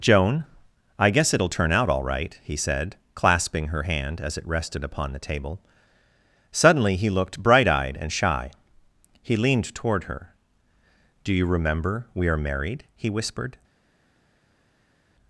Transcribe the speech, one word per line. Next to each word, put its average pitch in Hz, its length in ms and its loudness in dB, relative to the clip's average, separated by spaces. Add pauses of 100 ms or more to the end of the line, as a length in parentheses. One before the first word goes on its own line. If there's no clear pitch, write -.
"Joan, 113 440 4 (520)
I 104 140 4
guess 143 200 2
it'll 101 180 0
turn 82 220 0
out 107 180 2
all 67 140 0
right," 65 400 -4
he 78 120 -6
said, 76 400 -4 (180)
clasping 85 540 0
her 76 160 -4
hand 76 400 -4
as 76 160 -6
it 80 80 -12
rested 80 360 -4
upon 69 300 -8
the 67 80 -10
table. 73 400 -8 (920)
Suddenly 127 440 4
he 104 140 0
looked 92 340 -2
bright 120 240 6
eyed 69 320 0
and 78 120 -6
shy. 65 380 -2 (720)
He 120 140 0
leaned 120 380 0
toward 104 320 -4
her. - 280 -12 (920)
"Do 101 80 0
you 90 120 2
remember 87 680 -2
we 90 160 0
are 80 80 2
married?" 73 480 -6 (100)
he 113 140 -4
whispered. 113 480 -6 (1700)